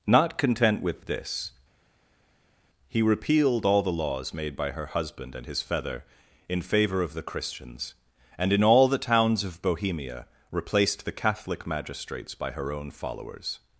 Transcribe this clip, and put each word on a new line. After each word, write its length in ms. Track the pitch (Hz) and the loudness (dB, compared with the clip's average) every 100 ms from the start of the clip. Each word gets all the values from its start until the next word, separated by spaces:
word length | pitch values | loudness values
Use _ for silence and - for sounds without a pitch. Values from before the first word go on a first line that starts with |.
| - | 6
Not 300 | 123 165 - | 4 4 0
content 440 | 127 113 113 104 | 0 4 4 4
with 240 | 87 82 | -2 -4
this, 460 | - 78 - - - _ _ _ _ _ _ _ _ _ _ _ _ _ _ | -6 -6 -6 -10 -12 _ _ _ _ _ _ _ _ _ _ _ _ _ _
he 140 | 117 | 2
repealed 640 | 110 107 - 151 143 120 101 | 4 2 4 4 4 2 4
all 160 | 101 | 4
the 100 | 92 | 4
laws 420 | 82 78 65 67 | 0 -2 -4 -6
made 220 | 80 78 71 | -6 -6 -4
by 160 | 71 | -4
her 160 | 71 76 | -4 -4
husband 480 | 87 80 - 65 65 | -4 -4 -8 -12 -10
and 100 | 73 | -8
his 160 | 71 | -8
feather 420 | - 82 67 60 - _ _ _ - | -4 -4 -4 -8 -12 _ _ _ -4
in 120 | 90 | -4
favor 400 | - 107 107 95 | 0 2 2 0
of 120 | 85 | -2
the 80 | 78 | -4
Christians, 720 | - 78 - - 60 60 - - _ _ _ - | -8 -8 -8 -10 -14 -12 -14 -14 _ _ _ -2
and 140 | 95 | 2
in 120 | 101 | 4
all 240 | 107 123 131 | 8 8 6
the 100 | 131 | 2
towns 460 | - 117 113 107 | 2 2 4 0
of 180 | 95 82 | -2 -4
Bohemia 640 | 92 85 98 82 65 62 - _ _ | -2 0 -2 -4 -6 -10 -14 _ _
replaced 540 | 87 - 104 101 - - | -6 0 2 2 0 -8
the 60 | |
Catholic 560 | - 110 104 - - 85 | -2 -2 -2 -6 -6 -4
magistrates 680 | 76 69 69 - 65 57 - | -6 -6 -12 -10 -10 -10 -8
by 160 | 69 | -6
her 200 | 65 69 | -4 -6
own 200 | 73 73 | -6 -8
followers. 680 | - 69 57 55 50 - - _ | -8 -8 -8 -10 -10 -10 -10 _